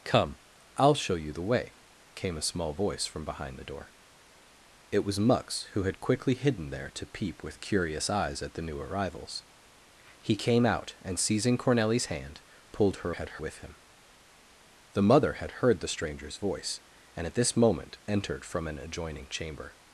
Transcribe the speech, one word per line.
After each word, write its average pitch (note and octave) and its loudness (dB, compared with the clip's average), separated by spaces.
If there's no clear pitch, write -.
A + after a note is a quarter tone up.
"Come, E2+ 2
I'll C#3 6
show G2+ 0
you D2+ -6
the D#2 -6
way," G#2+ 0
came F2+ -2
a D2+ -4
small E2 -2
voice D#2 -2
from - -8
behind C#2 -8
the C2+ -12
door. C#2 -12
It G#2 2
was G2+ 0
Mux, - 2
who G2+ 0
had F#2 -2
quickly - 0
hidden C3 -2
there C2+ -8
to - -8
peep - -6
with D#2 -12
curious E2 0
eyes E2 0
at C#2+ -8
the - -6
new D#2+ -6
arrivals. E2 -6
He - 2
came A#2+ 4
out - 0
and F#2 -4
seizing G#2+ 2
Cornelli's A#2 2
hand, D2 -8
pulled G2 2
her F2 -4
had - -8
with D#2 -8
him. - -16
The G#2 4
mother A2 8
had - -8
heard A2+ 6
the E2 -6
stranger's D2 -6
voice F2+ -4
and E2+ -4
at E2 -6
this A#2+ 2
moment A2 4
entered G2+ -2
from E2 -4
an D#2 -6
adjoining D#2 -8
chamber. D2+ -10